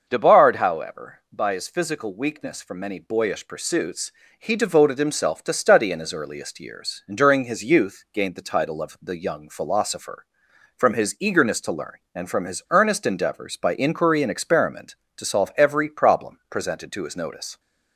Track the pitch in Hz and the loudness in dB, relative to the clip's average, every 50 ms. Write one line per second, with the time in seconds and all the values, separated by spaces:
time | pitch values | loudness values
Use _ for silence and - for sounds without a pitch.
0 | _ _ 123 120 127 160 208 190 151 131 101 110 110 92 82 78 - - - - | _ _ -4 2 6 8 10 10 8 8 6 4 0 0 0 -2 -6 -10 -12 -16
1 | 60 - - _ _ _ - 107 107 101 98 90 - - _ 175 170 156 156 - | -18 -18 -20 _ _ _ -6 -4 -2 -2 -2 -4 -8 -6 _ -4 -4 -4 -6 -6
2 | - 107 90 101 135 151 151 - - - - - - _ 98 90 92 101 95 85 | -6 -10 -8 -4 -6 -6 -6 -6 -14 -12 -12 -14 -14 _ -12 -10 -8 -10 -10 -12
3 | _ _ 110 110 113 101 80 - - - 90 - - - 170 165 90 82 - - | _ _ 0 0 0 0 -2 -6 -10 -16 -14 -10 -6 -2 -2 -2 -2 -4 -6 -10
4 | - - _ _ _ _ _ _ - - 226 208 240 185 170 156 147 143 127 131 | -12 -12 _ _ _ _ _ _ -6 -4 -2 -2 -2 4 6 6 6 6 4 -2
5 | 147 151 143 - - 78 82 - _ - 160 - - - 202 175 113 95 87 80 | -2 -2 -2 -2 -2 -2 -2 -4 _ -6 -6 0 6 6 6 6 6 2 -4 -6
6 | 80 80 - 80 73 71 73 71 67 - - - - 57 55 - - - - - | -6 -8 -8 -8 -10 -10 -10 -12 -12 -14 -14 -14 -16 -16 -16 -14 -14 -14 -14 -14
7 | _ - 101 104 139 143 139 135 127 120 117 101 104 120 - - 104 98 - - | _ -12 0 4 4 4 4 4 0 -6 -8 -8 0 2 4 4 4 0 -4 -16
8 | _ _ _ 104 98 95 85 - 90 - - 87 78 78 78 78 78 76 - _ | _ _ _ -4 -2 -2 -4 -10 -12 -2 -2 -2 0 -2 -4 -8 -8 -10 -10 _
9 | - 85 90 82 87 92 78 76 76 76 - - 80 73 92 107 101 - - 82 | -10 -8 -8 -6 -6 -6 -6 -6 -12 -18 -10 -10 -4 -2 -2 -2 -2 -4 -6 -10
10 | - - - - _ _ _ _ _ _ _ _ _ _ _ _ - 123 104 113 | -10 -14 -16 -16 _ _ _ _ _ _ _ _ _ _ _ _ 0 0 2 0
11 | 107 101 - _ 185 214 185 170 135 110 101 - - - 90 73 65 - - _ | -2 -2 -4 _ -4 0 2 2 2 2 0 -4 -6 -6 -6 -6 -8 -12 -14 _
12 | _ _ _ 87 92 90 - 104 87 95 92 - _ _ 165 185 214 214 196 - | _ _ _ -12 -8 -4 -4 -6 -4 -6 -10 -12 _ _ 2 4 4 2 0 -2
13 | - 123 98 85 87 76 - - - - - _ - 90 87 - 131 151 165 - | -2 -2 -2 0 -2 -2 -2 -6 -14 -14 -10 _ -2 -2 0 0 -2 -2 0 2
14 | 175 165 160 151 143 110 87 - - _ 170 156 110 78 - - - - - _ | 2 2 2 2 0 -2 -2 -6 0 _ 2 2 2 0 -4 -10 -20 -20 -20 _
15 | _ _ _ - - - - 104 95 - - - 147 139 143 151 151 151 _ - | _ _ _ -10 -8 -2 0 0 0 0 4 4 4 4 4 -2 -4 -4 _ 4
16 | 139 113 90 - - - - _ _ _ - 107 90 92 82 80 80 71 - 104 | 4 4 4 4 0 -14 -20 _ _ _ -8 -6 -6 -6 -8 -8 -10 -12 -10 -10
17 | 82 71 - 87 82 78 - - - - - _ _ _ _ _ _ _ _ | -8 -8 -8 -8 -8 -8 -8 -12 -14 -16 -16 _ _ _ _ _ _ _ _